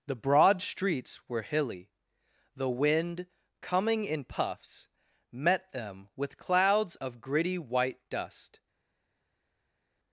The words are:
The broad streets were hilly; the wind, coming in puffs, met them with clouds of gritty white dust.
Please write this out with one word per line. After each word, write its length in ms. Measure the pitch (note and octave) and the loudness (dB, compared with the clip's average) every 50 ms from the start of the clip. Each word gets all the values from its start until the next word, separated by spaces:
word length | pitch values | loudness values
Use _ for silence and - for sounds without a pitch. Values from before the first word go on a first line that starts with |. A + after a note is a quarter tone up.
| _ | _
The 80 | - C3+ | -6 -6
broad 460 | A2+ - C3+ C#3+ D3 E3 F#3+ G3+ F3+ | -2 2 6 8 8 8 8 6 4
streets 680 | - - - - F#3+ G3 E3 B2+ A#2+ - - - _ - | 0 -4 -2 0 0 0 0 0 -4 -6 -10 -10 _ -4
were 140 | A#2+ A2+ G#2+ | -4 -4 -2
hilly; 480 | - D3 D#3 D3 A#2+ G2+ F2+ F#2 _ _ _ _ _ _ _ _ _ _ _ _ _ _ | 0 0 0 0 0 -4 -10 -12 _ _ _ _ _ _ _ _ _ _ _ _ _ _
the 140 | B2+ C3+ C3 | -4 -2 -2
wind, 580 | B2 B2 C#3+ D3 D3+ D#3+ E3+ F3 E3+ D#3+ F3+ _ _ _ _ _ _ _ | 0 2 2 4 4 2 0 -2 -6 -8 -10 _ _ _ _ _ _ _
coming 440 | - - F3+ F#3 G#3 A3 A3+ A3 G#3+ | -6 0 0 2 2 2 0 0 0
in 200 | - D3+ D3+ C3 | -4 -4 -6 -6
puffs, 640 | - - - C#3 G2+ F#2 - - - - - - _ _ _ _ _ _ _ _ _ | -8 -2 -2 -2 -2 -2 -8 -10 -12 -12 -12 -12 _ _ _ _ _ _ _ _ _
met 420 | - B2 C#3+ E3+ F#3+ F3 _ _ - | -10 -2 2 2 2 0 _ _ -10
them 360 | B2+ A2+ G#2 F#2+ G2 G2 - _ | -8 -8 -8 -10 -14 -18 -18 _
with 220 | C3+ C#3 C3+ - | -6 -6 -6 -6
clouds 580 | _ - - F3+ F3+ F#3+ G3 G3+ G#3+ G#3+ F3 - | _ -4 0 2 4 4 4 4 2 2 -2 -6
of 260 | - C3+ C3 A#2+ A#2+ | -8 -8 -8 -8 -10
gritty 380 | A2 C3 C#3 D#3 E3+ F#3 F#3 F3+ | -8 -2 0 0 0 0 -2 -4
white 420 | D3+ A2+ A#2+ B2 B2+ C3 B2 _ _ _ | -6 -2 0 0 0 0 -4 _ _ _
dust. 520 | C#3 A2 F2+ F#2 - - - - - - _ _ _ _ _ _ _ _ _ _ _ _ _ _ _ _ _ _ _ _ _ _ _ _ _ _ _ _ _ _ | -6 -6 -6 -6 -10 -12 -12 -12 -14 -20 _ _ _ _ _ _ _ _ _ _ _ _ _ _ _ _ _ _ _ _ _ _ _ _ _ _ _ _ _ _